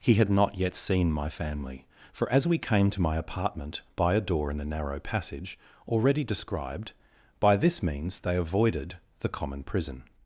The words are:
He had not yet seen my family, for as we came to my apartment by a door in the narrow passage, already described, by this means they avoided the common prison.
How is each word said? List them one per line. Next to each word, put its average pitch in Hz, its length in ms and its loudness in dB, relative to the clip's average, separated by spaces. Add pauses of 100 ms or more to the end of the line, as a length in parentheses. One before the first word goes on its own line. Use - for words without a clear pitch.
He 117 140 6
had 101 160 4
not 98 260 4
yet 92 160 -2
seen 92 380 2
my 73 180 -2
family, 73 560 -8 (260)
for - 200 -2
as 135 160 2
we 170 100 2
came 101 320 4
to 98 120 -2
my 80 160 2
apartment 80 680 -4 (120)
by 87 200 2
a 107 60 2
door 82 280 0
in 73 80 -4
the 73 80 -6
narrow 73 340 -4
passage, - 600 -6 (280)
already 131 360 2
described, 87 680 -6 (460)
by 104 160 6
this 160 280 2
means 78 360 -2
they 90 160 -2
avoided 87 640 0 (220)
the - 100 -4
common 69 340 -6
prison. 71 400 -4 (220)